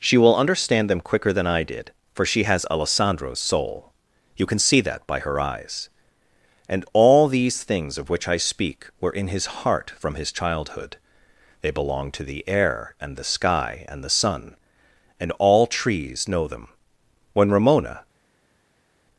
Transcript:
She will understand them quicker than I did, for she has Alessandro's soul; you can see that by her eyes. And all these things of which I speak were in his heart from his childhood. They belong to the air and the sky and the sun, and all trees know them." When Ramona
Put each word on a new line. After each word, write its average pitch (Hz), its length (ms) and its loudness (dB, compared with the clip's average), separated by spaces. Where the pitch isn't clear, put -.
She - 160 4
will 117 180 8
understand 117 540 0
them 92 100 2
quicker 101 360 -2
than 92 120 0
I 85 160 0
did, - 300 -10
for 98 80 -2
she 101 200 0
has 98 280 0
Alessandro's 78 720 -2
soul; 60 520 -4
you 95 100 0
can 107 140 -2
see 135 220 4
that - 260 -8
by 67 140 -4
her 71 180 -4
eyes. 67 500 -6
And 92 240 -2
all 135 340 8
these 127 360 0
things 78 340 -4
of - 140 -6
which 87 160 -2
I 87 100 0
speak - 480 -4
were 90 100 -2
in 95 180 -4
his 92 180 -4
heart - 520 -2
from 78 140 -4
his 73 180 -6
childhood. - 680 -6
They 76 80 -2
belong 71 400 -4
to - 120 -12
the 69 240 -10
air 90 540 -2
and 71 160 -12
the - 60 -12
sky 69 680 -2
and 71 140 -12
the - 120 -2
sun, 71 400 -2
and 87 200 -4
all 101 280 6
trees 73 600 -4
know 87 180 0
them." 57 220 -12
When 101 180 4
Ramona 104 520 2